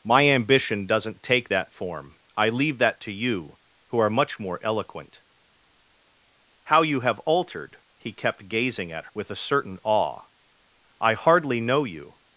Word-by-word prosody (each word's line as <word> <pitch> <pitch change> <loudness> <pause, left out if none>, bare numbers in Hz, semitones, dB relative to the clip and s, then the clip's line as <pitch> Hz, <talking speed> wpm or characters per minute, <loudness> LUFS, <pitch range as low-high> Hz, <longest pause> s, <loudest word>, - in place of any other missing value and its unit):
"My 140 +2 +6
ambition 120 -6 +3
doesn't 110 +1 -1
take 125 -1 +2
that - - -1
form. 70 0 -10 0.2
I 110 +1 +3
leave 135 +2 -1
that 125 - +2
to 110 - -9
you, 100 -7 -4 0.3
who 120 - -3
are 105 -2 +4
much 135 +5 0
more 90 -4 -7
eloquent." 110 0 -6 1.4
"How 155 +1 +6
you 145 -5 0
have 120 -3 0
altered!" 170 +3 -2 0.2
He - - -10
kept 100 - -4
gazing 110 -5 -2
at 80 - -9
with - - -8
a - - -6
certain 100 -10 -1
awe. 110 0 0 0.7
"I 115 0 +4
hardly 140 -2 +3
know 130 +6 +2
you." 80 - -11
115 Hz, 155 wpm, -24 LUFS, 105-135 Hz, 1.4 s, My